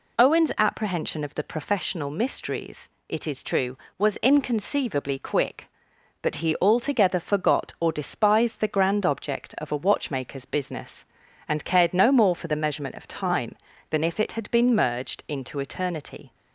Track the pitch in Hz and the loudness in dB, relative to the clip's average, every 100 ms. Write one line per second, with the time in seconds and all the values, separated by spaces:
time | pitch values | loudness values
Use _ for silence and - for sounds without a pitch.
0 | _ - 262 330 311 - 208 - 208 180 | _ 4 6 6 4 2 0 0 -2 -2
1 | - 156 147 - - 160 - 196 - 175 | -2 -4 -4 -4 -4 -6 -2 -2 -2 -4
2 | 143 156 254 - - 135 - - - _ | -4 -2 -2 -4 -6 -6 -6 -12 -14 _
3 | _ 160 160 139 - 156 127 131 - _ | _ -6 -4 -6 -2 0 0 -6 -18 _
4 | 208 190 - 285 269 226 - 285 254 151 | 0 2 4 4 2 -2 0 -2 0 -2
5 | 139 135 - 196 135 - - _ _ _ | -2 -6 -2 0 0 -6 -20 _ _ _
6 | _ _ 160 - 160 - 196 233 262 - | _ _ -4 -2 -2 2 4 2 0 2
7 | 190 175 - 196 180 139 - - 165 156 | 2 2 0 0 4 2 0 -2 -2 0
8 | 143 - 208 214 233 - 208 196 190 208 | -4 2 4 4 2 0 -2 2 2 2
9 | 185 139 - 139 - - 151 147 170 - | 0 0 -4 -8 -8 -10 -4 -2 2 0
10 | - 135 127 135 - 151 135 120 123 - | 0 -6 -6 -10 -4 -4 -2 -8 -8 -12
11 | - _ _ _ - 151 - 185 175 175 | -12 _ _ _ -4 -4 2 2 4 4
12 | 226 269 202 175 156 151 151 147 139 - | 4 6 4 2 -2 -2 -2 -2 -8 -8
13 | - - 185 175 120 - _ - _ 156 | -14 -6 -2 -2 -4 -12 _ -20 _ 0
14 | 160 - - - 208 233 247 214 127 120 | 0 0 -4 -4 0 2 4 4 2 -2
15 | 135 - - 143 127 143 139 - 185 165 | -6 -10 -6 -6 -4 -6 -6 -4 -4 -4
16 | - - - _ _ | -8 -14 -16 _ _